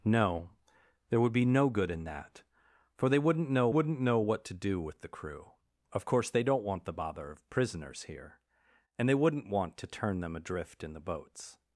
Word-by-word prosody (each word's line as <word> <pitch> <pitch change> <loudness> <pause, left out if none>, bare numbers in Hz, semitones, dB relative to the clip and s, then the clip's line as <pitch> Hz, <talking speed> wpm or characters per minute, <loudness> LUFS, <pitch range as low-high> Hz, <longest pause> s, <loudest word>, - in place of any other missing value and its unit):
"No; 100 -7 +2 0.6
there 115 0 +4
would 120 -1 +3
be 125 0 +4
no 135 +3 +5
good 100 -7 0
in 80 -1 -6
that; 75 -3 -12 0.5
for 130 - +3
they 140 +1 +6
wouldn't 165 +1 +2
know 125 -3 +4
wouldn't 155 +2 +2
know 120 -3 +4
what 110 +1 0
to - - -9
do 95 0 -2
with 80 -2 -9
the - - -13
crew. - - -13 0.4
Of - - -4
course 120 -2 +2
they 120 -1 +2
don't 135 -4 +2
want 95 -3 -4
the - - -5
bother 80 -4 -7
of 75 - -19
prisoners 85 - -3
here, - - -16 0.6
and 120 +1 +2
they 135 - +6
wouldn't 145 -4 +2
want 95 -5 -2
to - - -10
turn 100 -4 -3
them 85 -1 -6
adrift 80 +1 -8
in 80 -1 -10
the 80 - -14
boats. - - -10
110 Hz, 210 wpm, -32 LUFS, 85-130 Hz, 0.6 s, they